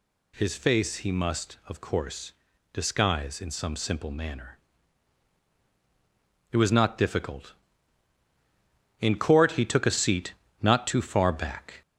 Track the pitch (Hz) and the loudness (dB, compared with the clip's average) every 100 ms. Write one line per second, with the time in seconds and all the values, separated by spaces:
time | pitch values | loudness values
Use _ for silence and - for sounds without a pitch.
0 | _ _ _ - 98 - 143 117 101 - | _ _ _ -2 -2 0 2 2 0 -6
1 | 101 90 87 80 - - - 90 - 87 | -4 -2 -2 -4 -10 -18 -16 -14 -4 -4
2 | 69 - - _ _ _ _ - - - | -4 -12 -16 _ _ _ _ -8 -4 0
3 | 101 78 69 - 90 - 85 76 - 80 | 0 0 -4 -10 -10 -8 -6 -6 -4 -6
4 | 78 71 80 69 - - _ _ _ _ | -6 -8 -8 -10 -16 -20 _ _ _ _
5 | _ _ _ _ _ _ _ _ _ _ | _ _ _ _ _ _ _ _ _ _
6 | _ _ _ _ _ 117 107 117 110 - | _ _ _ _ _ 2 4 6 4 2
7 | 98 90 - 69 - - _ _ _ _ | 0 0 -6 -12 -16 -20 _ _ _ _
8 | _ _ _ _ _ _ _ _ _ _ | _ _ _ _ _ _ _ _ _ _
9 | 113 104 - 156 160 - 117 139 107 - | 0 0 6 6 6 2 0 2 0 0
10 | - 90 - - _ _ 101 120 - 131 | 0 0 -4 -16 _ _ 2 2 2 -2
11 | - 104 92 80 73 - - - _ | 0 2 2 0 -6 -8 -16 -20 _